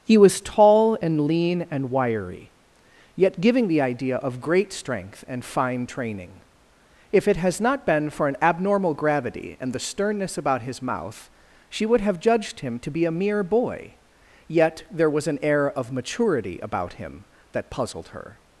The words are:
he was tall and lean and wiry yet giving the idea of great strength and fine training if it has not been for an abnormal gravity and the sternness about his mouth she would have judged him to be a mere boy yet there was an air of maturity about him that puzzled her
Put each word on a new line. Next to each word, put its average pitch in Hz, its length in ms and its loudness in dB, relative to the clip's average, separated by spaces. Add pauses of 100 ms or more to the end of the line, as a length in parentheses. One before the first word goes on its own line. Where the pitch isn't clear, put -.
he 220 140 6
was 196 240 8
tall 220 600 6
and 160 200 0
lean 170 480 0
and 135 220 -4
wiry 113 600 -2 (640)
yet 185 260 2
giving 233 260 4
the 160 140 2
idea 127 360 -2
of 127 240 -4
great 180 320 0
strength 101 540 -8
and 123 180 -8
fine 127 400 -2
training 98 560 -10 (720)
if 202 160 4
it 208 100 2
has 180 240 -2
not 269 240 0
been 151 240 2
for 147 180 -2
an 139 140 -2
abnormal 180 520 2
gravity 135 680 -2
and 127 140 -6
the 127 60 -6
sternness 202 580 -4
about 143 260 -2
his 123 180 -10
mouth 107 480 -8 (400)
she - 160 -4
would 226 160 4
have 196 180 0
judged 226 400 0
him 120 200 -6
to 147 120 -8
be 165 140 0
a 165 60 0
mere 202 320 -2
boy 185 520 -2 (500)
yet 160 460 2
there 160 180 2
was 147 160 -2
an 151 160 -2
air 147 280 2
of 123 200 -6
maturity 127 720 -2
about 104 320 -6
him 82 300 -14 (300)
that - 180 -6
puzzled 98 380 -8
her - 320 -16 (200)